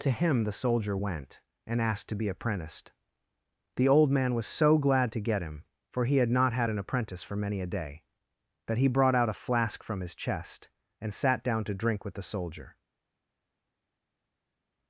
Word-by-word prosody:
To 140 - +1
him 135 -4 +2
the 105 -1 -2
soldier 115 -5 0
went 95 -9 -6 0.2
and 115 +1 -1
asked 110 -2 0
to - - -2
be 105 0 -2
apprenticed. 95 -5 -5 0.8
The 130 +2 +3
old 145 0 +6
man 130 -2 +2
was 115 -2 0
so 155 0 +5
glad 135 -4 +3
to 115 - -3
get 105 -2 -1
him, 75 -3 -9 0.3
for 125 -1 -1
he 140 +2 +2
had 125 -3 +3
not 125 0 +3
had 120 -2 +1
an 110 -1 -2
apprentice 100 -3 -3
for - - -8
many 100 -1 -3
a 90 -1 -6
day, 80 -5 -6 0.6
that 115 - -2
he 135 +3 +4
brought 130 0 +4
out 120 -2 +3
a - - -4
flask 115 -1 -1
from 100 -4 -5
his 90 -1 -5
chest - - -5 0.3
and 105 -1 -4
sat 130 +2 +3
down 110 -3 -1
to 105 - -4
drink 110 +2 -2
with 100 - -7
the 100 - -8
soldier. 90 -5 -5
110 Hz, 190 wpm, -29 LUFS, 100-125 Hz, 0.8 s, old